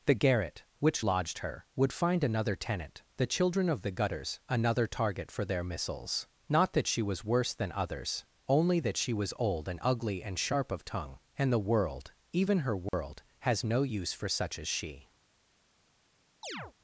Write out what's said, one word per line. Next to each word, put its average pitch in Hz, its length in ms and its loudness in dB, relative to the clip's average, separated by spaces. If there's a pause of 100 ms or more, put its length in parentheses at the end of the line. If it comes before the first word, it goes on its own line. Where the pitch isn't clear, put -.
The 143 80 6
garret 113 480 2 (160)
which 151 260 2
lodged 92 360 0
her 64 360 -8
would 131 180 2
find 175 300 2
another 110 320 2
tenant; - 480 -6 (140)
the 135 100 2
children 180 420 2
of 123 140 0
the 101 80 -2
gutters 92 560 -2
another 117 380 2
target 101 460 -2
for - 120 -4
their 92 200 0
missiles. - 640 -4 (200)
Not 160 260 4
that 151 120 2
she - 160 0
was 101 240 -2
worse 120 300 2
than 95 160 -2
others - 520 -4 (240)
only 170 340 4
that 113 160 0
she - 140 -2
was 104 280 0
old 87 280 0
and 87 140 -6
ugly 117 420 0
and 95 140 -4
sharp - 340 -2
of 90 140 -4
tongue, 71 320 -6 (180)
and 139 160 2
the 107 160 2
world 92 440 2 (200)
even 190 280 2
her 127 180 0
world 87 460 -4 (160)
has 120 240 0
no 117 180 2
use 110 320 -2
for - 160 -6
such - 300 -2
as 76 80 -6
she. 69 420 -6 (1700)